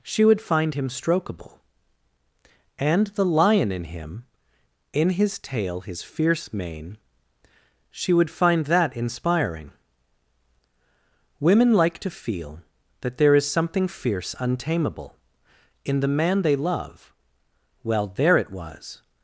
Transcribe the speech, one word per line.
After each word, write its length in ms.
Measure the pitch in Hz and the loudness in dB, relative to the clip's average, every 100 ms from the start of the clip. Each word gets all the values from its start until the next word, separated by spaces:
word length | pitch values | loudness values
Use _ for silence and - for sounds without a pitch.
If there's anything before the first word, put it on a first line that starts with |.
She 220 | - - | -6 4
would 160 | 214 220 | 4 4
find 320 | - 156 156 | 2 0 0
him 160 | 147 131 | -2 -4
strokable.... 680 | - - 180 185 85 - - _ _ _ _ _ _ _ _ _ _ _ - | -4 0 0 -2 -12 -14 -20 _ _ _ _ _ _ _ _ _ _ _ -4
And 280 | 147 175 208 | 0 2 0
the 180 | - | 0
lion 460 | 185 156 190 214 110 | 0 4 4 4 2
in 140 | 92 | -4
him... 400 | 80 85 78 101 - _ _ _ _ _ _ | -8 -10 -10 -12 -14 _ _ _ _ _ _
in 180 | 147 170 | -2 0
his 280 | 180 202 - | 2 -2 -2
tail, 420 | - 127 92 90 | -8 -4 -4 -6
his 200 | 92 87 | -8 -12
fierce 500 | - - 160 165 - | -10 -2 -2 -2 -4
mane... 460 | 104 87 78 80 110 _ _ _ _ _ _ _ _ _ | -6 -6 -8 -12 -16 _ _ _ _ _ _ _ _ _
she 220 | - - | -8 0
would 180 | 175 165 | 2 2
find 340 | - 175 170 | 2 2 2
that 300 | 143 175 156 120 | 2 2 0 -2
inspiring. 760 | 117 - 170 175 110 80 76 _ _ _ _ _ _ _ _ _ _ _ _ _ _ _ _ _ | -6 -4 -2 0 0 -4 -12 _ _ _ _ _ _ _ _ _ _ _ _ _ _ _ _ _
Women 340 | 147 214 247 | 2 4 6
like 260 | 214 170 - | 4 2 0
to 120 | 185 | -10
feel 500 | - - 92 76 78 _ _ _ _ | -8 -6 -6 -8 -14 _ _ _ _
that 160 | 127 127 | -8 2
there 180 | 147 143 | 4 4
is 140 | 139 | 2
something 380 | - 160 196 185 | -2 -2 -2 -4
fierce, 480 | - 123 95 - - | -2 -4 -4 -6 -4
untamable 760 | 123 127 151 170 135 78 69 _ _ _ _ _ _ _ - | -2 -2 -2 -2 -2 -4 -14 _ _ _ _ _ _ _ -4
in 140 | 139 | 0
the 80 | 139 | 0
man 340 | 143 170 196 | 0 0 2
they 140 | 160 139 | 2 0
love; 580 | 156 143 76 - _ _ _ _ _ _ _ _ | 0 -4 -6 -14 _ _ _ _ _ _ _ _
well, 260 | 113 110 101 | -2 -2 -2
there 280 | 98 156 160 | 0 4 4
it 160 | 98 | 0
was. 500 | 92 80 - - - _ _ | -8 -10 -14 -18 -20 _ _